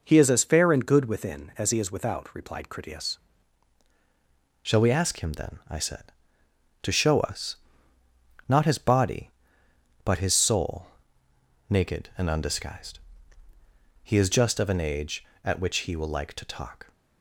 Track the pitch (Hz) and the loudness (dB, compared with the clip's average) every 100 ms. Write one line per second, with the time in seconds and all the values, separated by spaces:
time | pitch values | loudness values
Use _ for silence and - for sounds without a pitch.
0 | - 156 135 120 - 160 175 143 - 143 | 6 6 8 4 4 4 6 2 4 2
1 | 123 101 101 73 76 - 104 113 95 98 | 2 -6 -6 -10 -14 -6 -2 -2 -4 -4
2 | 117 90 - - - 76 - - - 78 | -4 -6 -10 -16 -12 -12 -12 -14 -14 -10
3 | - - _ _ _ _ _ _ _ _ | -8 -10 _ _ _ _ _ _ _ _
4 | _ _ _ _ _ _ - 110 117 143 | _ _ _ _ _ _ 0 4 4 2
5 | 175 - 82 73 - - _ 78 - - | -2 -4 -8 -8 -12 -14 _ -8 -8 -8
6 | - _ _ _ _ _ _ _ - - | -18 _ _ _ _ _ _ _ -4 2
7 | 151 135 - 95 - - _ _ _ _ | 4 2 0 -6 -12 -12 _ _ _ _
8 | _ _ _ - - 135 156 131 - 127 | _ _ _ -20 0 2 2 0 2 2
9 | 120 - - _ _ _ _ _ _ _ | 2 -4 -12 _ _ _ _ _ _ _
10 | - 92 95 - - 107 76 - - _ | -2 0 2 2 2 0 -2 -8 -16 _
11 | _ _ _ _ _ _ _ 101 87 82 | _ _ _ _ _ _ _ 0 0 -4
12 | - - 90 80 73 - 73 - - - | -10 -4 -2 -2 -2 -6 -8 -14 -18 -20
13 | - - - - - - _ _ _ _ | -20 -20 -20 -20 -20 -20 _ _ _ _
14 | - 104 92 - 117 - 101 92 78 73 | 0 2 4 2 2 0 -2 0 -2 -4
15 | 76 - _ _ - 80 90 - - 82 | -6 -10 _ _ -4 -2 -2 -4 -6 -6
16 | 78 73 76 - - - 64 - - _ | -4 -6 -6 -12 -14 -12 -12 -14 -20 _
17 | _ _ | _ _